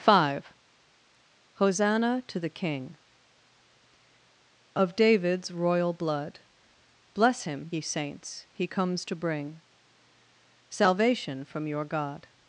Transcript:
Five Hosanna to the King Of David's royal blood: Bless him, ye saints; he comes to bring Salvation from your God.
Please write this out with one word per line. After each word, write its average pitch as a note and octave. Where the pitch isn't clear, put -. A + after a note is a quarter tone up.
Five D3+
Hosanna G#3+
to -
the E3
King D3+
Of F3+
David's F#3
royal F3
blood: D#3
Bless A#3+
him, D3
ye E3
saints; -
he F3+
comes F3+
to -
bring D#3+
Salvation F#3
from D3+
your D3
God. D3